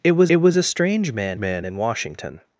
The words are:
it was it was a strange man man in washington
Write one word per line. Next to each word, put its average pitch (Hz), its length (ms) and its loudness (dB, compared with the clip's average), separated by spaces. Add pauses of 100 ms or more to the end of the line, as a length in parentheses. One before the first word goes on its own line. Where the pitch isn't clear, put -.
it 175 100 4
was 170 180 4
it 175 100 4
was 175 180 4
a 180 80 2
strange 185 480 -2
man 98 280 -4
man 92 300 -4
in 92 120 -8
washington 80 640 -6 (180)